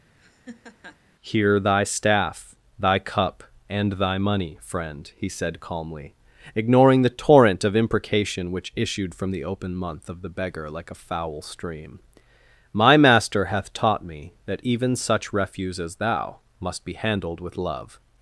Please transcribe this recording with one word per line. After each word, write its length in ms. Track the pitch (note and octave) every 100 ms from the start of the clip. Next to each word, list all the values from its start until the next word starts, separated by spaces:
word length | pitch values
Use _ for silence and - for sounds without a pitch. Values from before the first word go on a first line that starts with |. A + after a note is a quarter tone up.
| _ _ _ _ - A#3 A#3+ _ F3+ _ _ _
"Here 380 | - A2+ G2+ G2+
thy 260 | G2 G2
staff, 680 | G2+ - G#2+ G#2 F2+ - - _ _ -
thy 220 | G2 G2
cup, 420 | - - F#2 - - - _
and 260 | G2+ G#2
thy 240 | F#2+ F#2+ F#2+
money, 380 | G2+ G2+ E2+ D2+
friend," 480 | - F2+ D#2+ D2 - _
he 120 | F#2+
said 300 | - E2+ D#2+
calmly, 560 | - E2 D#2+ D#2 D2 _ _ _ -
ignoring 480 | - A2+ B2+ C3+ C3
the 80 | B2
torrent 540 | - - C#3+ A2+ F2+
of 100 | G#2+
imprecation 800 | G#2+ A2+ A2 - G#2+ G2+ - F2+
which 200 | F2+ - -
issued 400 | A2+ - F#2+ -
from 160 | F#2+
the 120 | F#2
open 320 | C#2+ G2 F#2+ F2+
month 320 | F2 D#2 -
of 140 | F2
the 80 | F#2
beggar 400 | F2 F#2 E2 D#2
like 220 | D#2 -
a 100 | -
foul 400 | - E2+ E2 D2+
stream. 580 | - - F2+ D#2 D#2 - _ _ _ _ _ _ _
"My 240 | G2+ A#2 D3+
Master 500 | C#3+ A#2 - G#2 F#2
hath 280 | G2 -
taught 300 | - A2+ G2+
me 300 | F2+ D#2 F2+ _ -
that 140 | F#2+
even 320 | B2 A#2+ B2+
such 380 | B2 - G#2+ -
refuse 480 | G2+ F#2+ - F#2 F2
as 160 | E2+ -
thou 420 | A2 F#2+ G1+ - _ _
must 240 | F2+ -
be 100 | -
handled 460 | F2 A2 G2+ E2+ E2+
with 180 | F2 -
love. 420 | F2 C2+ A1+ - _ _